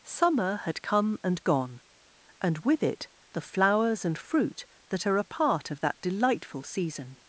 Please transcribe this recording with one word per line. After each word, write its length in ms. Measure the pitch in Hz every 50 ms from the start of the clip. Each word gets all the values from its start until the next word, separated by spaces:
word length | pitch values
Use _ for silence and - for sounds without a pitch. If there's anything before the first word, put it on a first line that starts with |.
| _
Summer 520 | - - - 339 349 330 247 185 185 202
had 260 | 202 - - 160 -
come 380 | - - 208 208 208 214 214 - -
and 200 | 185 180 170 _
gone, 360 | 185 156 135 127 127 123 123 _ _ _ _ _ _ _ _ _ - - _
and 160 | - 175 160 151
with 220 | 160 247 311 294
it 260 | - 139 - _ - - _ _ - _ -
the 80 | 170
flowers 640 | - - - 190 190 196 208 214 226 233 226 - -
and 140 | 170 160
fruit 480 | - - - - 311 220 - - - - _ - _ _ _
that 160 | - 180 -
are 120 | 208 196
a 60 | 202
part 480 | 208 _ - - 311 277 190 147 - -
of 120 | 151 143
that 180 | - 147 - _
delightful 600 | - 180 185 202 240 262 247 170 - - - 135
season. 560 | - - - 196 175 165 - - 127 127 131 - _